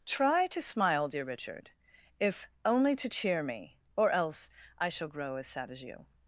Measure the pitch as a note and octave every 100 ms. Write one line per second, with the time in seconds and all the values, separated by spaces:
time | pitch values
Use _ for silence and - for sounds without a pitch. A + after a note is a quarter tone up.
0 | - - C#4 E4+ F#4 F4 - A3+ F#3+ D3
1 | D3 D3 C3 B2 - - - _ _ -
2 | _ _ G3+ - - _ G#3+ B3 C#4 C4+
3 | B3 - G3 E3+ C#3+ A2+ E2+ _ _ -
4 | G#3+ F3+ D#3+ D#3 - - - _ F3 -
5 | D#3+ D3 C#3 C3 C3 C3+ B2 B2+ B2 -
6 | - _